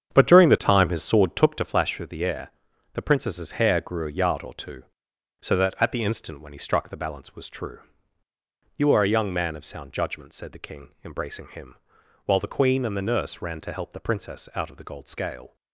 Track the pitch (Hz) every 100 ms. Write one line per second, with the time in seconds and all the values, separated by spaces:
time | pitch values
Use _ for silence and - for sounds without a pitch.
0 | _ - 127 180 170 107 - 98 87 85
1 | - 110 92 - - - 90 98 80 -
2 | 82 80 87 71 67 _ _ _ _ -
3 | - 143 107 87 80 - 113 87 - 87
4 | 78 78 90 76 64 - - 67 _ _
5 | _ _ _ _ - 95 95 - 120 123
6 | 107 117 - 71 73 71 - 85 - 80
7 | 80 71 - - - - 78 60 _ _
8 | _ _ _ _ _ _ _ - 147 117
9 | 101 110 104 90 87 78 - 90 71 -
10 | 82 - 71 - 80 - - 73 69 _
11 | 85 78 73 - 71 82 67 - _ _
12 | _ _ - 98 - - 131 131 120 101
13 | 95 117 69 - 90 82 87 85 87 82
14 | - 107 - 71 - - 80 71 - 71
15 | - - 104 62 64 _ _